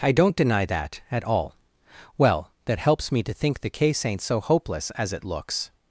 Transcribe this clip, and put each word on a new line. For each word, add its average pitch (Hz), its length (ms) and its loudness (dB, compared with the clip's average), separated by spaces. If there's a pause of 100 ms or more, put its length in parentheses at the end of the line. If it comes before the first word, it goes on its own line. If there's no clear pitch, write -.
I 139 80 4
don't 170 240 4
deny 113 300 2
that, 80 360 -6 (100)
at 123 120 -2
all. 101 320 -2 (600)
Well, 101 340 4 (140)
that 113 140 0
helps - 320 0
me 123 100 2
to 107 120 -6
think - 280 -2
the 110 80 -4
case 151 340 0
ain't 104 180 -2
so 113 200 -2
hopeless 98 500 0
as 98 220 -4
it 85 100 -8
looks. - 480 -6 (200)